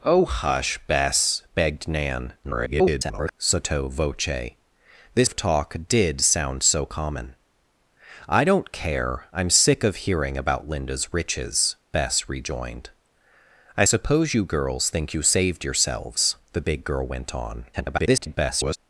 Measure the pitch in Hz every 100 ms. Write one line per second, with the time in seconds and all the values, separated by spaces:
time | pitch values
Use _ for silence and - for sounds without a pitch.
0 | 151 180 175 - 73 65 65 - - 71
1 | 69 65 - - _ - 80 73 - 78
2 | 71 64 62 - - 60 64 71 185 69
3 | 67 - 78 _ - 87 - 73 67 67
4 | 76 65 - 65 60 _ _ _ _ -
5 | - - 127 - 95 76 76 85 80 117
6 | 87 69 - 85 69 67 - 78 69 -
7 | 76 71 62 - _ _ _ _ _ _
8 | - - - 98 156 196 - - 85 69
9 | 62 64 - 85 90 - - 139 113 -
10 | - 85 69 67 65 65 73 76 65 65
11 | - 85 - - 62 - - - _ 78
12 | 71 - - 67 67 64 62 58 - _
13 | _ _ _ _ _ _ _ - 101 110
14 | - 147 160 117 92 76 67 65 - 82
15 | 76 80 71 95 92 82 71 65 - 60
16 | 60 - - - _ - 76 73 - 67
17 | 65 64 65 65 57 57 60 - - -
18 | - 131 - 78 69 - 69 -